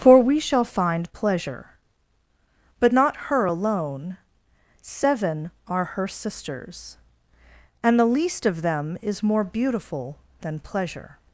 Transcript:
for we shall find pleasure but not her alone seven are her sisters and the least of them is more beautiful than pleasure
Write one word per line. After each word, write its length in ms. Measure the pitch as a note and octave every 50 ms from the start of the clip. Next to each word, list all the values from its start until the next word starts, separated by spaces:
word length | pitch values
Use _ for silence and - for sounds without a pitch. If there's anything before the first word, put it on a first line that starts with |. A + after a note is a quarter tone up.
for 180 | - C4 B3+ C4
we 200 | A#3+ B3+ C#4+ D#4
shall 240 | - - D4 B3+ A#3+
find 500 | - - - F3+ F3 E3 E3+ E3+ -
pleasure 600 | - - - G#3 F#3+ E3 - C#3+ B2+ A#2 A#2+ - _ _ _ _ _ _ _ _ _ _ _ _ _ _ _ _ _ _ _ _ _ _
but 160 | A#3+ A#3+
not 240 | A#3+ C4 C#4 D4 -
her 300 | - - - C#4+ C4 G#3
alone 720 | F3+ E3+ E3+ G3 A3 G#3+ F#3 D#3+ C#3+ C#3 C3+ D3 F3+ F#3 _ _ _ _ _ _ _ _ _ _ _ _ _
seven 680 | - - - - - C#4+ C#4+ A3 G3+ E3+ D#3 D#3 D3+ F3 _ _ _ -
are 160 | F3+ F#3 F3+
her 240 | - - G3+ F#3 F#3+
sisters 880 | - - - G#3+ - - - - C#3 B2 - - F3 - - - - _ _ _ _ _ _ _ _ _ _ - - - - _ _ _
and 160 | - A#3 A#3
the 80 | A#3 A#3
least 400 | A#3 A#3+ C#4+ E4 F4+ - - -
of 160 | A3 F3 D#3+
them 360 | D#3 E3+ D#3+ D3 D3 D#3 F3 F3
is 220 | - G3+ G3+ - -
more 220 | G#3 G#3+ G#3+ G#3
beautiful 760 | F#3 - A3 B3 C4+ A#3 G#3 - - F3 C#3 B2 B2+ D3+ - _ _ _ _
than 180 | - D#3+ D#3 D3+
pleasure 600 | - - - G3 F#3 D#3+ - - - - - _ _ _